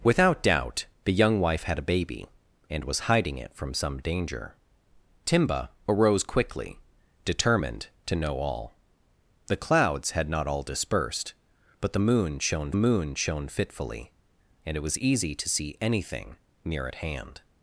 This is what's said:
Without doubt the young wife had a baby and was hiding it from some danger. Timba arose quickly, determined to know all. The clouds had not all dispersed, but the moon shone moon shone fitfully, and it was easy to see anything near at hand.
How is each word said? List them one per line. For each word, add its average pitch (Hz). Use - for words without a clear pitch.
Without 185
doubt 73
the 98
young 107
wife 82
had 82
a 78
baby 87
and 76
was 67
hiding 95
it 62
from 69
some 69
danger. 78
Timba 139
arose 104
quickly, -
determined 78
to 95
know 78
all. 58
The 98
clouds 101
had 82
not 78
all 71
dispersed, -
but -
the 98
moon 101
shone 73
moon 101
shone 73
fitfully, -
and 78
it 76
was 76
easy 107
to -
see 73
anything 76
near 73
at 65
hand. -